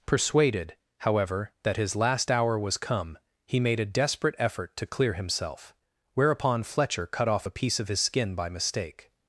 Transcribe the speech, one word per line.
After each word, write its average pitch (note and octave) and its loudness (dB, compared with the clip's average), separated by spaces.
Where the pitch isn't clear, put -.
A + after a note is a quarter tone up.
Persuaded, A#2+ 2
however, G2+ 2
that G2+ 0
his G#2 0
last A#2+ 0
hour A#2 2
was G2+ -2
come, E2+ -4
he C3 0
made A#2 2
a G#2+ 0
desperate C3+ -2
effort G#2+ -2
to G#2+ -6
clear A#2+ 0
himself, F2 -6
whereupon C3 2
Fletcher G#2+ -2
cut A#2 0
off G#2 0
a F#2+ -4
piece - -2
of G#2 -4
his G2+ -2
skin G#2 0
by F2 -4
mistake. F2 -6